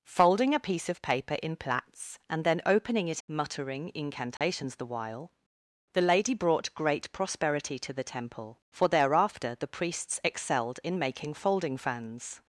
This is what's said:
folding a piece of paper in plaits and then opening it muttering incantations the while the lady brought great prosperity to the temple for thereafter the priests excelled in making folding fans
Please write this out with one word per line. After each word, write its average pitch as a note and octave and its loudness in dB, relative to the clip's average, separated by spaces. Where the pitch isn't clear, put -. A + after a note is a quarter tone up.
folding G3+ 6
a D4 2
piece F3+ -2
of F3 -4
paper C#3 -2
in D#3+ -4
plaits - -6
and D#3+ -2
then E3 2
opening G#3+ 2
it D#3+ -4
muttering D3 -4
incantations C#3+ -4
the B2 -8
while A#2 -8
the F3+ 4
lady F#3+ 4
brought E3+ 2
great D3+ 0
prosperity D3 -2
to - -8
the C3 -4
temple A#2 -10
for F3+ 2
thereafter D3+ 4
the C#3+ -4
priests - -6
excelled B2+ -2
in F3+ -2
making D3 -4
folding F3 0
fans A#2+ -8